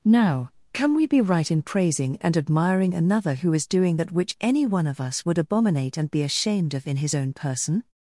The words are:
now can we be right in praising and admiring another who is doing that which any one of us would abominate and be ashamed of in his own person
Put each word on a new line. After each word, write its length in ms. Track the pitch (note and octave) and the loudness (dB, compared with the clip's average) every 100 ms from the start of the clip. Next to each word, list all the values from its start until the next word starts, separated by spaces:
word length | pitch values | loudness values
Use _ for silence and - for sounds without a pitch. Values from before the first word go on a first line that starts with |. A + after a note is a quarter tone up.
now 460 | G#3+ A#3+ G3+ C3 B2+ - - | 4 4 4 0 -6 -14 -12
can 220 | - C#4+ | -2 0
we 100 | D4+ | 2
be 160 | D#4 C#4 | 2 2
right 300 | F#3+ F3 D#3 | 2 0 2
in 100 | D#3+ | -2
praising 560 | - G3+ F3+ C#3+ C3 C3+ | 0 0 0 0 -4 -2
and 140 | - | 0
admiring 580 | D#3+ D3 D3+ F3 F#3 F#3 | 0 2 2 2 2 0
another 420 | F3 E3+ G#3+ E3+ | 0 2 2 0
who 180 | C3 F3 | -2 0
is 140 | D#3 - | 0 0
doing 300 | F#3 F#3 D#3+ | 0 2 0
that 160 | E3 | -2
which 260 | F3 F3+ - | -2 -4 -2
any 260 | A3+ C#4+ C4+ | 0 0 2
one 220 | F#3+ D#3 | 0 0
of 120 | C#3 | -2
us 260 | C3 - E3+ | -6 -4 -2
would 120 | E3+ | 0
abominate 640 | D#3+ G#3+ A3 D3 C3 D#3+ | 0 2 2 0 -2 -4
and 140 | D3+ | -2
be 100 | D3+ | -2
ashamed 520 | C#3+ - G#3+ G#3 D#3+ | -2 -2 -2 0 -2
of 120 | C3+ D3 | -4 -4
in 120 | C#3 | -4
his 180 | D3 | -2
own 180 | D3 C3+ | -2 -2
person 540 | - C#3+ B2+ - F#3 - _ | -4 -6 -4 -2 -2 -4 _